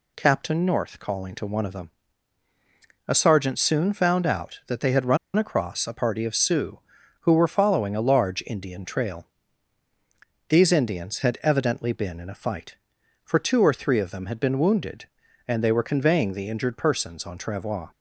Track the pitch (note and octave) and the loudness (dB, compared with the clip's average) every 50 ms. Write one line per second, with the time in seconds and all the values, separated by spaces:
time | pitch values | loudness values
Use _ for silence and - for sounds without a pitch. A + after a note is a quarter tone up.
0 | _ _ _ - - D3 C3+ - - - D#3 E3 F3 F#3 E3 G#2+ E2 - - - | _ _ _ 0 2 2 2 2 -2 -4 -2 -2 0 0 0 -2 -2 -4 -10 -12
1 | - - G2+ F#2+ F#2+ F#2+ F#2 - G#2+ G2+ G#2 G#2+ G#2+ F#2 F#2 F#2+ F2 E2+ _ _ | -8 -6 -6 -6 -6 -10 -8 -8 -8 -4 -2 -2 -4 -4 -6 -10 -12 -12 _ _
2 | _ _ _ _ _ _ _ _ _ _ _ _ _ _ _ _ - _ _ _ | _ _ _ _ _ _ _ _ _ _ _ _ _ _ _ _ -20 _ _ _
3 | _ - A#2+ - - E3 D#3 D3+ C3+ C3+ C3 - - - D#3+ D3 E3 G3+ G3+ - | _ 0 0 4 6 6 6 6 4 0 -4 -2 0 0 0 2 0 0 0 0
4 | F#3 F3 F3+ F3+ F3 D#3+ G#2 E2+ E2+ - - - _ - B2 A#2+ - C3+ B2+ C3+ | 0 2 2 0 0 0 -2 -2 -4 -10 -14 -20 _ -8 -6 -2 0 2 2 2
5 | B2+ B2 B2+ C3 _ _ - G#3 G#3 - - G2+ F2 F2 - - - A2+ A#2+ - | 2 2 0 0 _ _ -4 -4 -4 0 -2 -2 -2 -2 -6 -8 -8 -8 -4 -2
6 | B2+ A#2 G2+ G#2+ A2+ A2+ G#2+ - - - F3 D3+ G2 F2 F#2 _ _ _ _ _ | -2 -2 -2 -2 -4 -4 -2 -2 -2 0 0 -2 -2 -4 -8 _ _ _ _ _
7 | _ _ _ _ _ E3+ E3 D#3+ E3+ D#3 - - G3 G#3 F#3+ C3 G#2 G2+ G#2 G#2+ | _ _ _ _ _ 4 4 6 4 2 2 2 2 4 2 2 0 0 -2 0
8 | A2+ B2+ C#3 C3 G#2 F#2+ F#2 - - - A#2+ G2 F#2+ F#2 F2+ F2+ F2+ - - C#3 | 2 4 4 4 4 0 -2 -6 -8 -6 -8 -8 -8 -10 -10 -10 -12 -6 -4 -4
9 | B2 G2+ F2 E2+ - _ _ _ _ _ _ _ _ _ _ _ _ _ _ _ | -4 -4 -6 -10 -14 _ _ _ _ _ _ _ _ _ _ _ _ _ _ _
10 | _ _ _ _ - _ _ _ _ _ D#3 E3 F#3 E3 F3+ D#3 B2+ G#2+ G2 F2 | _ _ _ _ -20 _ _ _ _ _ 6 6 6 6 4 2 2 0 -4 -6
11 | E2+ G2 - - - B2 A#2+ - - D3+ D3 C#3 B2 B2 A#2+ - - A#2+ A#2 - | -6 -8 -6 0 0 0 0 2 0 2 2 2 2 0 -2 -2 -4 -4 -2 -2
12 | G#2+ F2+ F2 E2+ F2 F#2 F2+ - - B2 G2+ D#2+ - - - _ _ _ _ _ | -4 -6 -6 -10 -10 -12 -14 -6 -6 -6 -6 -6 -10 -16 -20 _ _ _ _ _
13 | _ _ _ _ _ - - D#3 - - - B3 G#3 D#3 C3 - - - C3 A2 | _ _ _ _ _ -2 -2 0 0 2 2 4 4 4 2 2 0 0 2 2
14 | G2 F2 - F#2+ F#2 F#2 A#2 A#2 - C3 C3+ C3+ D3+ F#3+ A3+ G3 B2 - - - | 0 -2 -6 -8 -6 -6 -4 -2 0 0 0 2 2 2 2 0 -2 -6 -10 -12
15 | - _ _ _ _ _ _ _ _ - A#2+ A2+ A2+ A2+ A2+ A#2 A2+ - D3 C#3 | -18 _ _ _ _ _ _ _ _ -4 -2 2 2 2 2 2 2 0 -2 2
16 | C3 D3+ F3 E3+ A#2+ G2 F#2 G2+ G2 G#2 A2 G#2+ - B2+ A2+ - - D#3 C3 - | 4 4 4 4 0 -2 -4 -6 -6 -6 -4 -4 -4 -4 -4 0 0 0 0 0
17 | - F2 E2+ D#2+ - F2 F2+ F#2 - - G#2 G2 F#2 G#2+ G#2+ F#2 E2 - _ _ | -6 -8 -10 -12 -12 -12 -12 -8 -8 -6 -6 -6 -4 -4 -6 -6 -6 -10 _ _